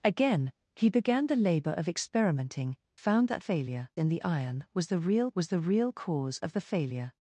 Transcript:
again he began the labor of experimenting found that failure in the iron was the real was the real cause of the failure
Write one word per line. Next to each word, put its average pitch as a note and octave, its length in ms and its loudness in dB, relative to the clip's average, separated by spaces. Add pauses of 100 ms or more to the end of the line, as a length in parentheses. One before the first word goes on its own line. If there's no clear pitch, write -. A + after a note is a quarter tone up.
again F#3+ 480 2 (240)
he A3+ 140 4
began A#3+ 380 2
the D4+ 80 0
labor F3 360 2
of E3 160 -2
experimenting C#3+ 880 -2 (180)
found A3+ 320 2
that - 160 -4
failure B2+ 600 -4
in D#3+ 100 2
the E3 140 0
iron C3+ 500 -2
was F3 140 -2
the F#3 120 -2
real G#3+ 340 0
was F3 140 -2
the F3+ 120 0
real G#3+ 320 0
cause C3+ 480 -4
of E3 140 -6
the G3+ 80 -2
failure B2+ 520 -4 (160)